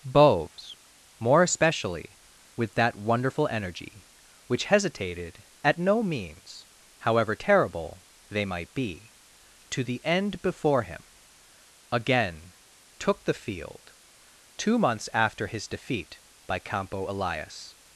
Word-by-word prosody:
Boves, 145 Hz, +2 st, +5 dB, 0.4 s
more 130 Hz, +9 st, +7 dB
especially, 160 Hz, -2 st, +1 dB, 0.4 s
with 115 Hz, -4 st, -3 dB
that 115 Hz, 0 st, +3 dB
wonderful 120 Hz, +8 st, 0 dB
energy 100 Hz, -6 st, -7 dB, 0.4 s
which 125 Hz, -, 0 dB
hesitated 105 Hz, -, 0 dB, 0.2 s
at 145 Hz, +3 st, +4 dB
no 200 Hz, +6 st, +3 dB
means, 125 Hz, -, -7 dB, 0.3 s
however 115 Hz, -1 st, +2 dB
terrible 185 Hz, -, +2 dB, 0.3 s
they 105 Hz, 0 st, -1 dB
might 90 Hz, -3 st, -7 dB
be, 115 Hz, -, -6 dB, 0.6 s
to 130 Hz, -, -2 dB
the 125 Hz, 0 st, -6 dB
end 185 Hz, +3 st, 0 dB
before 150 Hz, -8 st, +1 dB
him, 80 Hz, -5 st, -13 dB, 0.9 s
again 110 Hz, -, +1 dB, 0.5 s
took 200 Hz, 0 st, 0 dB
the -, -, +1 dB
field, -, -, -11 dB, 0.6 s
two 220 Hz, +3 st, +2 dB
months 115 Hz, -, +1 dB
after 110 Hz, -2 st, +1 dB
his -, -, -7 dB
defeat -, -, -7 dB, 0.3 s
by -, -, -2 dB
Campo 95 Hz, 0 st, -5 dB
Elias. 100 Hz, -1 st, -6 dB
120 Hz, 115 wpm, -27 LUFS, 100-165 Hz, 0.9 s, more